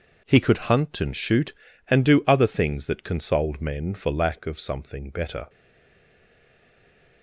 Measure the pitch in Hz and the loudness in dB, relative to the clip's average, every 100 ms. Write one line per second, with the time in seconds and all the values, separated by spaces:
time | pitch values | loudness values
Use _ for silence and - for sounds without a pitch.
0 | _ _ _ 135 - 107 - 120 151 - | _ _ _ 4 4 0 2 0 0 -4
1 | 76 - - 117 147 - - _ - 131 | -6 -4 0 0 0 -10 -20 _ 0 2
2 | 131 143 - 135 117 - 80 71 67 78 | 6 4 4 4 4 2 -2 -2 -6 -8
3 | - 85 - 76 78 71 76 71 82 98 | -4 -6 0 0 0 -4 -6 -4 -6 -4
4 | - 73 82 - 80 76 - 67 - 69 | -4 0 -2 -2 -10 -10 -8 -8 -10 -12
5 | 71 78 80 60 - _ _ _ _ _ | -10 -8 -6 -8 -12 _ _ _ _ _
6 | _ _ _ _ _ _ _ _ _ _ | _ _ _ _ _ _ _ _ _ _
7 | _ _ | _ _